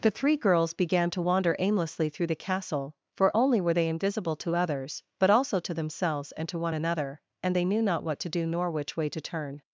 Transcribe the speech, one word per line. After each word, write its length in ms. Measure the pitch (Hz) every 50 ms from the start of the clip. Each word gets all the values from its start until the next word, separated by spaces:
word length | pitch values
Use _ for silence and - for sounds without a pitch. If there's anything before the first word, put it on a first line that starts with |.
The 80 | - 220
three 260 | - - - 285 311
girls 380 | 294 - 202 180 165 165 160 -
began 380 | - 180 160 185 175 175 170
to 100 | - 185
wander 380 | 170 175 180 190 180 175 160 -
aimlessly 480 | 175 202 214 196 165 160 - - 160
through 200 | 151 - - 175
the 80 | 165 160
castle; 600 | - - - 185 196 - - 165 143 135 143 - _ _ _ _
for 200 | - 190 190 -
only 240 | 214 254 285 254 208
were 140 | 175 170 165
they 140 | 170 165
invisible 480 | 160 160 165 190 196 196 220 180 170 156
to 200 | - - 175 165
others, 480 | 170 180 165 156 139 135 147 - - _ _ _ _
but 120 | 196 185
also 280 | 202 240 269 - - 180
to 140 | - - 165
themselves 580 | 160 156 156 - - 190 165 156 143 143 - -
and 140 | - 165 -
to 100 | - 165
one 160 | 170 165 160
another, 480 | 151 156 170 170 165 143 139 143 - _ _ _ _
and 140 | - 185 180
they 80 | 180 175
knew 180 | 180 202 220
not 220 | 226 208 170 147 -
what 160 | 165 147 -
to 100 | - 170
do 160 | - 170 165
nor 240 | 165 165 170 180 175
which 280 | 160 151 143 - -
way 100 | - 156
to 140 | 147 - 160
turn. 400 | - - - 160 147 139 143 147 _ _ _